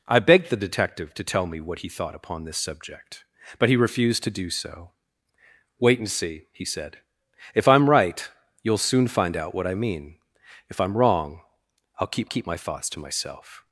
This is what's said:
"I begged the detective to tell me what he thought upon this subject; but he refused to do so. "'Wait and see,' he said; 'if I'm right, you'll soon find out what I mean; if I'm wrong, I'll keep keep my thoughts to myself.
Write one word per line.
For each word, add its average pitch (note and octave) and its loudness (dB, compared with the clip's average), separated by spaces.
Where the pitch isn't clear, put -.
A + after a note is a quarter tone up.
"I A#2+ 4
begged E3+ 6
the A#2+ 0
detective F#2+ -4
to - -10
tell F#2 -2
me E2 -8
what D#2+ -8
he E2 -10
thought D#2+ -8
upon D#2+ -10
this D#2+ -10
subject; - -10
but A#2+ 6
he C3 6
refused A#2 2
to A2+ -2
do F#2+ -8
so. E2+ -10
"'Wait B2 4
and A2 -6
see,' E2 -6
he - -12
said; - -10
'if A2 4
I'm C#3 6
right, G#2+ 2
you'll A2 0
soon B2+ 2
find F2+ 0
out E2 -6
what F2+ -4
I F#2 -2
mean; F2+ -6
if - -8
I'm G2 0
wrong, E2+ 2
I'll F#2 -2
keep - -6
keep - -6
my E2+ -4
thoughts - -8
to D#2 -12
myself. - -12